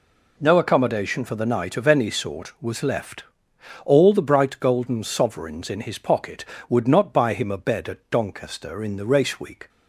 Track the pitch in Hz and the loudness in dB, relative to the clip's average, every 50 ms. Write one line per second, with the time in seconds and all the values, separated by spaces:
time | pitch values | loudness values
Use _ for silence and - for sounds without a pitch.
0 | _ _ _ _ _ _ _ _ 147 151 175 175 160 - 170 139 127 113 117 104 | _ _ _ _ _ _ _ _ 4 4 6 6 4 4 2 2 2 0 -2 -4
1 | 101 - - 139 120 - 120 107 110 117 120 98 87 92 - 123 117 147 151 147 | -4 -4 -4 -6 -6 -6 -6 -4 -2 -2 -2 -2 -4 -4 -6 0 2 4 4 4
2 | 113 98 - - - 80 73 80 95 - _ _ - 113 117 - - 135 107 - | 2 -2 -4 -6 -6 -6 -10 -10 -14 -16 _ _ -8 -8 -6 -4 -4 -4 -4 -4
3 | - - - - - _ _ _ _ _ _ _ - - - - - - 143 147 | -8 -10 -18 -20 -20 _ _ _ _ _ _ _ -20 -20 -20 -14 2 6 8 8
4 | 175 202 208 202 147 123 143 139 139 135 - _ - 131 127 123 123 120 123 113 | 8 8 6 4 2 4 4 4 4 0 -2 _ 0 0 0 0 -2 -4 -4 -4
5 | 101 - - - 131 113 - - 82 80 76 80 87 - 104 101 - 113 98 - | -4 -6 -2 -2 -2 -2 -2 -8 -12 -10 -10 -12 -8 -8 -8 -8 -8 -10 -10 -10
6 | - - 160 - - - 82 - - - - - - _ 123 120 113 123 147 196 | -2 -2 -2 -2 -2 -12 -16 -16 -16 -18 -18 -20 -4 _ 0 2 4 4 4 4
7 | 202 - _ 147 120 117 101 95 120 101 98 95 _ - 117 92 85 - 92 _ | 2 2 _ 0 0 0 -2 -4 -4 -6 -6 -4 _ -4 -4 -4 -6 -10 -12 _
8 | _ _ - 123 110 95 - - - 78 - - - 73 82 101 110 107 101 98 | _ _ -2 -2 -2 -4 -10 -14 -14 -14 -14 -14 -12 -12 -10 -8 -8 -6 -6 -6
9 | 101 110 135 143 127 - - - - - - _ - _ _ _ _ | -2 0 0 2 0 -2 -6 -10 -14 -16 -16 _ -20 _ _ _ _